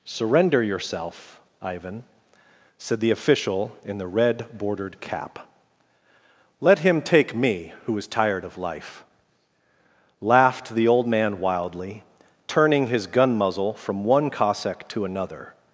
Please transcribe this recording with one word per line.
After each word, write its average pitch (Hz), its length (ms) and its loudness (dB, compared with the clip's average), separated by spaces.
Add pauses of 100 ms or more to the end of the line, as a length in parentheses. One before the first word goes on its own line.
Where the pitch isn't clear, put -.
"Surrender 135 580 2
yourself, 92 760 -6 (220)
Ivan," 92 420 -8 (760)
said - 220 -4
the 113 120 2
official 107 640 0 (100)
in 104 120 -8
the 92 100 -6
red 113 500 0
bordered 98 420 -6
cap. - 480 -10 (1120)
"Let 180 200 6
him 165 220 2
take 151 340 4
me 104 380 -2 (120)
who 110 120 -2
is 98 100 -6
tired 104 360 0
of 90 140 -14
life," 87 460 -10 (1160)
laughed 123 540 2
the 113 140 0
old 120 200 2
man 107 320 0
wildly, 92 640 -4 (440)
turning 151 400 4
his 110 200 -2
gun 123 280 4
muzzle 98 380 0
from 101 300 -6
one 139 260 2
Cossack 104 640 -2
to 104 160 -4
another! 92 480 -8 (200)